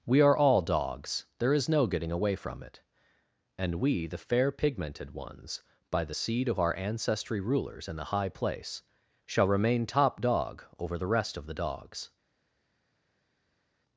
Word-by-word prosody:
We 130 +4 +5
are 145 -1 +9
all 135 -7 +6
dogs, 80 - -2
there 125 +4 +3
is 145 -2 +2
no 150 -4 +5
getting 85 -6 -2
away 100 +4 +1
from - - -7
it. - - -19 0.8
And 90 -2 -2
we, 90 -5 +1
the - - -7
fair 125 +3 +2
pigmented 140 - -3
ones, - - -9 0.3
by 85 - +1
the 75 0 -8
seed 120 +9 -1
of 115 - 0
our 85 -1 +2
ancestry 105 +1 -2
rulers 135 +8 -2
in 80 - -7
the 75 +5 -8
high 100 -1 +1
place, - - -5 0.4
shall 100 - +3
remain 115 +4 +3
top 135 +3 +3
dog 125 -1 0 0.2
over 85 0 -4
the 90 - -3
rest 110 0 +1
of 75 - -12
the 80 - -8
dogs. - - -6
110 Hz, 165 wpm, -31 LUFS, 85-130 Hz, 0.8 s, are